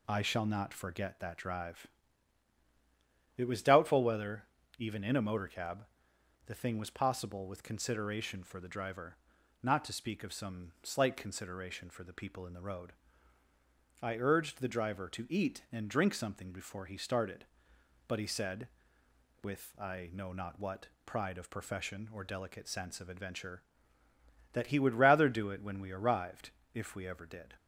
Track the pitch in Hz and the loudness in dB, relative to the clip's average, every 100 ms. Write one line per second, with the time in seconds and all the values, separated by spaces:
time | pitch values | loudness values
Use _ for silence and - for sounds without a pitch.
0 | - 104 104 117 107 104 101 - 98 87 | 0 0 2 2 2 0 -2 -6 -8 -4
1 | 95 - 90 82 95 90 85 85 - _ | -6 -4 -8 -6 -4 -4 -6 -10 -20 _
2 | _ _ _ _ _ _ _ _ _ _ | _ _ _ _ _ _ _ _ _ _
3 | _ _ _ - 123 120 - 139 165 143 | _ _ _ -4 -2 2 10 10 10 6
4 | 120 110 104 107 - _ _ - 113 104 | 6 2 -2 -6 -12 _ _ -6 -4 -2
5 | 101 135 107 107 95 - 85 95 110 _ | 2 2 4 0 -2 -6 -6 -6 -12 _
6 | _ _ _ _ - 113 123 110 104 - | _ _ _ _ -14 -4 -2 -2 -4 2
7 | 131 123 104 101 95 101 - 110 - 110 | 2 2 -6 -6 -8 -10 -8 -6 -2 -2
8 | 104 107 - 98 87 95 90 101 95 92 | -2 -4 -4 -8 -10 -12 -10 -6 -6 -8
9 | 87 - _ _ _ _ 123 147 147 - | -12 -16 _ _ _ _ 2 2 2 -6
10 | - 104 101 - 101 90 87 - - - | -6 -6 -8 -8 -8 -8 -12 -14 -6 4
11 | 131 - 104 - 92 90 92 - 90 - | 4 4 -8 -6 -8 -6 -8 -10 -12 -14
12 | 90 87 101 - 90 87 98 90 87 - | -14 -10 -10 -8 -10 -8 -6 -6 -10 -20
13 | _ _ _ _ _ _ _ _ _ _ | _ _ _ _ _ _ _ _ _ _
14 | 120 113 127 160 151 - 127 117 107 98 | -4 2 6 6 4 -2 0 2 0 -2
15 | 90 - 120 175 156 - - 113 107 127 | -6 -8 -2 2 2 -2 -8 -6 0 4
16 | 196 - 110 - 92 90 - 101 95 98 | 4 2 -6 -6 -12 -12 -12 -12 -10 -10
17 | - 123 104 87 - _ _ - _ _ | 0 2 2 -4 -16 _ _ -20 _ _
18 | - 110 104 - 98 98 - _ _ _ | -4 -2 -2 -2 -4 -4 -10 _ _ _
19 | _ _ _ _ 101 98 - - 98 92 | _ _ _ _ -8 -8 -12 -10 -8 -8
20 | 87 90 95 92 87 98 101 95 - _ | -8 -8 -6 -6 -8 -4 -6 -6 -12 _
21 | - 117 98 90 85 101 - 98 - 98 | -4 -2 -2 -6 -8 -10 -6 -6 -4 -8
22 | 110 107 95 95 92 - - - 90 - | -10 -10 -8 -6 -6 -12 -8 -6 -6 -10
23 | 90 90 95 87 92 90 _ _ _ _ | -12 -8 -8 -8 -10 -12 _ _ _ _
24 | _ _ - - - 123 117 143 135 113 | _ _ -20 -20 -6 -4 2 4 4 10
25 | 135 151 147 113 101 98 101 98 95 95 | 10 12 8 4 -2 -4 -6 -6 -6 0
26 | 117 107 90 - - _ _ 120 104 101 | 2 2 -2 -12 -18 _ _ -8 -6 -8
27 | 92 90 85 90 80 - | -8 -8 -12 -14 -16 -20